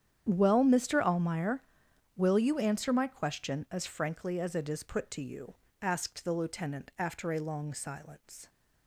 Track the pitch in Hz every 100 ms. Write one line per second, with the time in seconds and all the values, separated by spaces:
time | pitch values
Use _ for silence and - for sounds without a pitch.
0 | _ _ - 180 196 226 269 247 - 294
1 | 190 175 170 165 180 269 _ _ _ _
2 | _ - 185 202 240 302 214 214 - 254
3 | 269 - 147 - - 139 - 185 - -
4 | 156 165 180 180 175 170 147 151 - 214
5 | - - 127 135 127 - _ _ 202 175
6 | - - 175 170 165 - 143 143 - -
7 | 175 - 170 160 156 151 147 143 - 139
8 | 156 147 _ - - _ _ _